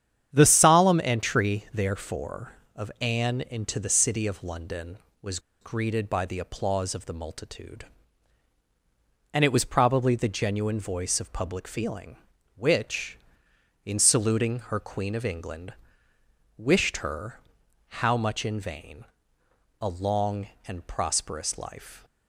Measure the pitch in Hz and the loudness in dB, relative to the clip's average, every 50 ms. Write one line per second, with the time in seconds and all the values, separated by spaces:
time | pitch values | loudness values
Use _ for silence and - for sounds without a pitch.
0 | _ _ _ _ _ _ - 131 151 - - - - 160 160 175 185 190 175 165 | _ _ _ _ _ _ 6 8 8 8 10 8 10 10 10 10 8 8 6 4
1 | - 127 120 113 - - - 131 101 101 101 101 - - - - 98 95 101 - | 2 2 0 0 -2 0 2 2 2 2 0 -2 -4 -8 -4 -2 0 0 -2 -4
2 | - - 92 71 71 - 50 - 123 - - - _ _ _ - 107 110 - _ | -6 -8 -6 -6 -6 -8 -8 -10 -12 -14 -18 -20 _ _ _ -10 -10 -10 -6 _
3 | 123 117 117 117 120 120 123 127 - - 123 113 107 - - 110 98 101 - - | -2 -2 0 0 0 0 -2 -4 -6 -6 -6 -6 -6 -4 -6 -6 -2 0 2 2
4 | - 123 101 110 107 104 98 - - 90 85 82 82 82 95 85 82 85 95 - | 2 2 0 -2 -2 -2 -4 -6 -8 -8 -8 -8 -8 -8 -8 -10 -8 -12 -14 -16
5 | _ _ _ _ - 101 92 92 _ _ _ _ _ - - 113 113 110 107 113 | _ _ _ _ -10 -8 -8 -8 _ _ _ _ _ -6 -4 -2 -2 0 -2 -2
6 | 104 104 104 92 92 92 92 90 85 _ - - 110 98 98 95 95 92 - 95 | -2 -2 -2 -2 -2 -2 -6 -8 -8 _ -8 -4 -2 0 0 0 -2 -4 -6 -8
7 | - - 87 80 80 78 - - - - - - 90 87 - - - - - _ | -8 -10 -10 -10 -10 -10 -12 -14 -16 -16 -16 -16 -14 -16 -16 -18 -20 -20 -20 _
8 | _ _ _ _ _ _ _ _ _ _ _ _ _ _ _ _ _ _ _ _ | _ _ _ _ _ _ _ _ _ _ _ _ _ _ _ _ _ _ _ _
9 | _ _ _ _ _ _ - 147 147 139 123 127 - - - 139 123 123 131 131 | _ _ _ _ _ _ 2 4 4 6 4 2 0 2 4 4 4 6 4 4
10 | 120 131 123 117 - 110 98 - 120 104 101 104 107 107 110 110 101 - 92 87 | 4 2 2 2 0 -2 -2 -2 -2 -2 0 -2 -2 -2 -2 -4 -4 -4 -4 -4
11 | 90 90 - - 92 - - - 98 85 90 92 - - - 117 113 226 117 95 | -2 -2 -2 -4 -4 -6 -6 -6 -4 -4 -6 -8 -10 -8 -6 -4 -4 -4 -6 -8
12 | 90 - - - _ _ _ _ _ _ _ 95 104 147 170 107 110 - - - | -12 -16 -20 -20 _ _ _ _ _ _ _ -2 2 2 2 2 0 -4 -8 -8
13 | - - - - _ - _ _ _ _ _ _ _ _ _ _ _ 101 104 104 | -8 -10 -14 -18 _ -20 _ _ _ _ _ _ _ _ _ _ _ -6 0 4
14 | - - - 123 104 110 110 110 120 113 117 123 - - 110 101 - - - - | 4 4 4 4 4 2 2 2 2 0 -2 -6 -6 -6 -6 -6 -6 -6 -8 -6
15 | 98 98 104 117 123 107 85 82 82 82 80 80 90 92 - - - _ _ _ | -4 -4 -4 -4 -4 -4 -6 -6 -8 -10 -10 -10 -12 -16 -16 -18 -20 _ _ _
16 | _ _ _ _ _ _ _ _ _ _ _ - 107 127 175 190 - - - - | _ _ _ _ _ _ _ _ _ _ _ -6 2 2 4 4 2 -2 -4 -4
17 | - 73 73 78 98 127 - - _ _ _ _ _ _ _ _ _ _ - - | -6 -6 -6 -6 -8 -12 -12 -16 _ _ _ _ _ _ _ _ _ _ -6 -2
18 | - 117 120 120 110 107 107 - - 110 107 107 101 95 76 76 82 - 76 - | 0 2 2 2 0 -2 -2 -2 -4 -4 -4 -4 -6 -8 -10 -10 -16 -18 -20 -20
19 | 120 _ _ _ _ _ _ _ _ _ _ _ _ _ _ _ 110 101 87 87 | -20 _ _ _ _ _ _ _ _ _ _ _ _ _ _ _ -6 -6 -4 -2
20 | 95 101 104 104 104 104 101 101 98 - - _ _ - 95 87 - - - - | 0 0 2 2 0 0 -2 -4 -8 -10 -14 _ _ -12 -12 -12 -10 -8 -4 -2
21 | 90 80 - - - - 82 76 - - - - - - - - - - - - | -2 0 0 -2 -2 -4 -10 -6 -6 -6 -6 -6 -10 -12 -12 -16 -18 -20 -20 -20
22 | - _ _ _ _ | -20 _ _ _ _